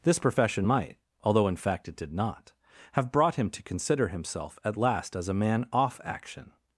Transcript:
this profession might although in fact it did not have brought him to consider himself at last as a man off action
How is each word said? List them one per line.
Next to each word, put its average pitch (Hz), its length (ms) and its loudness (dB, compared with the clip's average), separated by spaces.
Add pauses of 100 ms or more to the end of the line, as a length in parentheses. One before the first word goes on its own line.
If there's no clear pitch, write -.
this 170 160 4
profession 110 500 2
might 117 340 0 (280)
although 104 220 6
in 90 80 0
fact - 320 -4
it - 80 -14
did 73 160 -10
not 101 400 -4 (400)
have 127 180 0
brought 156 240 4
him 104 160 0
to - 120 -12
consider 117 460 -2
himself 85 540 -8
at 107 140 -4
last 107 400 0
as 90 120 -4
a 95 60 -2
man 110 380 0
off 127 320 0
action - 480 -12 (260)